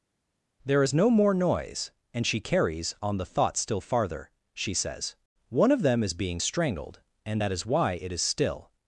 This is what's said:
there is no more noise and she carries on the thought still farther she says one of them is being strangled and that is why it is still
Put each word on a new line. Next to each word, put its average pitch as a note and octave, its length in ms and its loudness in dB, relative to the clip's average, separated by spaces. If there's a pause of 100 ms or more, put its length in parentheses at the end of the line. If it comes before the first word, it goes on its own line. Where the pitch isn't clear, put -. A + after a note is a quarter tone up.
(640)
there C#3 200 4
is C3+ 120 2
no F#3 160 6
more G#3 240 6
noise D3+ 580 -2 (220)
and A#2 140 -2
she A2 140 -2
carries E2+ 600 0
on G#2 140 -2
the F2+ 100 -2
thought A#2 300 0
still G2+ 240 -2
farther F2 500 -2 (240)
she - 200 -6
says - 420 -6 (320)
one F3 240 4
of C4 120 2
them A#2+ 200 4
is F2 100 -2
being F2 280 -4
strangled G#2+ 640 -4 (240)
and G#2+ 160 -2
that G2+ 120 0
is F2+ 140 -4
why B2+ 280 0
it F2+ 180 -6
is F2 100 -4
still - 480 -4 (180)